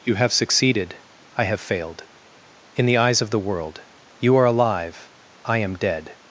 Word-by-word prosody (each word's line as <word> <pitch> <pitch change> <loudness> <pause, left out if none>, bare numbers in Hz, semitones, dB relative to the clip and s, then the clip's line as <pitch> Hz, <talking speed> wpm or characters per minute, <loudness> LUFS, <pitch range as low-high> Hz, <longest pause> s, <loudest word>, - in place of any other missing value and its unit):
You 120 - 0
have 120 +4 +1
succeeded, 130 -9 +3 0.4
I - - +2
have - - -2
failed - - -6 0.7
In 125 - +1
the 120 0 +4
eyes 120 0 +4
of 115 - -4
the 110 -3 -2
world. 85 -6 -7 0.4
You 125 +2 +4
are 130 -1 +6
alive, 110 -9 -1 0.3
I 115 0 0
am 95 -3 -4
dead. 90 - -5
115 Hz, 170 wpm, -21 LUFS, 95-125 Hz, 0.7 s, are